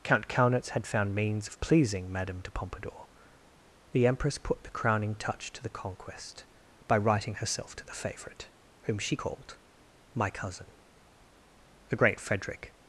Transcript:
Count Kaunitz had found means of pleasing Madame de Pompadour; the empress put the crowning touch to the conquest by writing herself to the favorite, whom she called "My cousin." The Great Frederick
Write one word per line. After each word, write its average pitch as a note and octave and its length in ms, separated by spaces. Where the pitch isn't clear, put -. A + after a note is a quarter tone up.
Count A#2 240
Kaunitz B2 420
had - 180
found G2+ 260
means G#2+ 340
of - 160
pleasing G2+ 500
Madame F#2 300
de - 100
Pompadour; - 560
the A#2+ 160
empress C3+ 300
put - 260
the - 80
crowning G#2+ 440
touch - 380
to - 100
the A#2 60
conquest - 760
by A#2 100
writing G#2 380
herself - 400
to - 100
the - 80
favorite, - 560
whom G#2+ 160
she - 180
called - 440
"My G#2+ 160
cousin." - 420
The C3 60
Great G#2+ 240
Frederick - 560